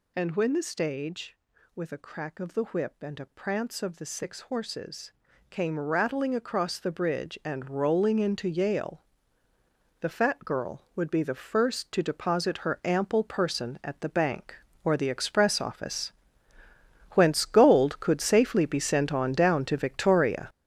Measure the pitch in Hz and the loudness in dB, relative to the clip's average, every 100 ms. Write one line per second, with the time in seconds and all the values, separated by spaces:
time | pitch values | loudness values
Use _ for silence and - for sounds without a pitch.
0 | _ - 175 165 233 311 320 - 160 135 | _ -4 -2 0 0 0 -2 -4 -4 -2
1 | 147 180 - _ _ _ _ - 165 139 | -8 -8 -14 _ _ _ _ -10 -10 -10
2 | - - 156 - 180 - 226 180 131 _ | -12 -10 -10 -8 -6 -4 -2 -4 -4 _
3 | 147 143 135 - - 202 233 - 196 165 | -12 -12 -14 -10 -4 -4 -4 -6 -8 -8
4 | 156 - - - - 247 220 - - - | -12 -8 -8 -10 -8 -8 -6 -10 -10 -14
5 | - _ _ _ _ - 165 156 147 165 | -16 _ _ _ _ -4 -2 -2 0 0
6 | 220 277 269 247 - 202 175 - 190 165 | 0 0 -2 -4 -2 -2 -2 -4 -6 -2
7 | 175 127 156 - 156 135 135 139 143 170 | -2 0 -6 -10 -8 -8 -6 -2 2 2
8 | 214 220 208 202 185 165 196 185 - - | 2 2 0 0 -2 0 0 0 -4 -12
9 | _ _ _ _ _ _ _ _ _ _ | _ _ _ _ _ _ _ _ _ _
10 | 165 - 240 - - 135 120 - _ - | -6 0 0 0 -4 -4 -4 -10 _ -6
11 | 170 160 160 131 - 220 247 - - - | -2 0 -2 -6 -2 0 0 -2 -6 -4
12 | 165 147 180 175 180 165 165 - - 180 | -2 -4 -2 0 -2 -2 -4 -4 0 0
13 | 196 220 220 - 175 - 120 139 147 - | 2 0 0 -2 -2 -2 -6 -8 -10 -8
14 | 147 175 151 - - - _ _ 165 147 | -4 0 0 -2 -12 -20 _ _ 0 0
15 | 135 127 - - 208 - - - - - | 0 -2 -2 2 2 2 -6 -8 -8 -8
16 | - _ _ _ _ - - - _ _ | -8 _ _ _ _ -20 -20 -20 _ _
17 | - - 165 151 - 214 277 160 139 - | 0 4 6 4 4 8 10 8 6 0
18 | - 160 - 214 247 220 151 139 - 147 | 0 0 4 4 4 2 2 0 0 0
19 | 143 139 131 131 180 156 135 143 135 - | 2 0 0 4 4 4 0 -2 -2 0
20 | 196 185 131 - - _ | 4 4 4 0 -8 _